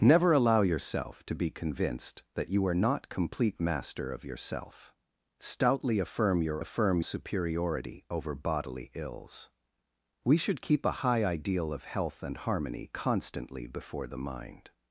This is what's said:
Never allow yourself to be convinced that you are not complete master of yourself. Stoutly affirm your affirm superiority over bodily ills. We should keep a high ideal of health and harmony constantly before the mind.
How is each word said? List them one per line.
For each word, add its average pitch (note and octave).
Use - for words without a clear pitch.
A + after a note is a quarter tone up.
Never E3
allow A#2
yourself E2
to E2
be E2
convinced D#2
that E2
you G2
are F2+
not A2
complete G2+
master C#2+
of B1+
yourself. -
Stoutly B2+
affirm F#2
your D#2
affirm F#2+
superiority E2
over D#2
bodily C#2+
ills. A#1
We C#3
should E3+
keep -
a -
high A#2+
ideal F2
of C#2+
health -
and C#2+
harmony C2
constantly C2
before C2+
the B1+
mind. B1